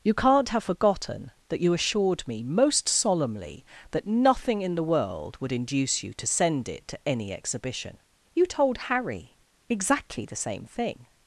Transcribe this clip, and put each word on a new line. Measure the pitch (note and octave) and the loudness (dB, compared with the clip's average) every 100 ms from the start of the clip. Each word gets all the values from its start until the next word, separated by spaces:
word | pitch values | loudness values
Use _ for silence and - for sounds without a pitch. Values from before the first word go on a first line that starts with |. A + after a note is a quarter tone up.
You | G#3 | 2
can't | G#3+ C4 C#4 B3 | 4 6 6 4
have | A3+ | -2
forgotten | - F3+ G#3+ F#3 - - A#2 _ _ | -2 2 2 2 -6 -10 -12 _ _
that | D#3+ | 0
you | F3 | 2
assured | F3 - G#3+ F#3+ F3 - | 2 0 0 0 0 -4
me | A2 | -8
most | A#2+ F3+ C#4+ - - | -2 2 4 2 0
solemnly | - A3+ F3 C3 G#2+ E2 C#2+ - - - | 0 2 2 0 -4 -10 -14 -18 -20 -6
that | - G3+ | -4 0
nothing | A3+ C4 B3+ - G#3+ | 4 4 4 0 -2
in | F#3 E3+ | 0 -2
the | |
world | D#3+ D#3+ G2+ E2 D#2 - | 2 2 2 -6 -10 -8
would | C3 | -4
induce | B2 B2 C#3 C3 - | -4 0 0 0 -2
you | G2 | -4
to | - - | -8 -4
send | - E3+ D3 G#2+ | 0 2 2 -4
it | D#2+ - | -10 -12
to | - | -6
any | - B2 G2+ | -4 -2 -4
exhibition. | F2+ - A#2+ C3 - - - _ _ _ | -8 -6 -6 -6 -8 -12 -16 _ _ _
You | - F4+ | 0 0
told | - C#4 A#3+ | 4 2 2
Harry | - B3+ G#3+ F#2+ - _ _ _ _ | -2 -4 -2 -8 -10 _ _ _ _
exactly | A3 F#3+ C#4+ - - | -2 2 0 0 -10
the | - - | -8 -8
same | - F#2 A2+ | -6 -8 -10
thing." | - A#3 - A#2+ _ | -6 -6 -6 -18 _